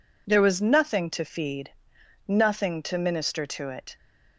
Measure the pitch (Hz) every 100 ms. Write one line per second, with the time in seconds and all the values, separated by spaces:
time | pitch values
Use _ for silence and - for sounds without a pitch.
0 | _ _ - 208 196 185 208 294 294 202
1 | 170 - 160 - 147 139 139 - _ _
2 | - _ - 202 220 208 190 165 - 180
3 | 175 170 147 - 143 - 139 131 - -
4 | _ _ _